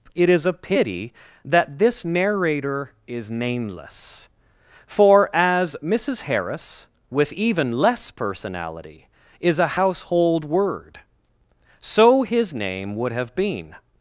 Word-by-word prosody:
It 175 0 +3
is 175 -3 +4
a 185 - +2
pity 115 - -2 0.3
that 140 -1 +2
this 240 -1 +2
narrator 160 -7 -1
is 120 -3 -9
nameless, 115 -5 -7 0.6
for 200 -1 +6
as 180 -1 +2
Missus 225 - -2
Harris, - - -5 0.2
with 145 +2 +1
even 195 - 0
less 180 - 0
personality, 85 -5 -9 0.3
is 175 -1 +1
a 175 +1 +1
household 175 -3 +1
word, 185 +6 -3 0.8
so 240 +5 +5
his 235 - -1
name 100 -2 -6
would 120 +2 -4
have 125 0 -6
been. 185 - -4
165 Hz, 115 wpm, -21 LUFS, 120-190 Hz, 0.8 s, for